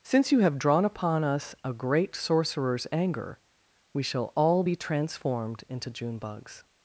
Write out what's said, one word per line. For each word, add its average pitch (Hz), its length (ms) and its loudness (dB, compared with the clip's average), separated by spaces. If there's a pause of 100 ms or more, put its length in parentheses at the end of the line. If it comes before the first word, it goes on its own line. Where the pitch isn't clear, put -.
since 262 280 4
you 269 80 6
have 156 200 4
drawn 151 260 4
upon 165 380 0
us 143 400 -2
a 131 100 -4
great 131 420 0
sorcerer's 147 760 0
anger, 170 480 -4 (540)
we 139 80 -2
shall 123 340 -4
all 170 280 4
be 180 140 0
transformed 131 920 -4
into 127 220 -8
June 117 280 -8
bugs." 107 460 -12 (200)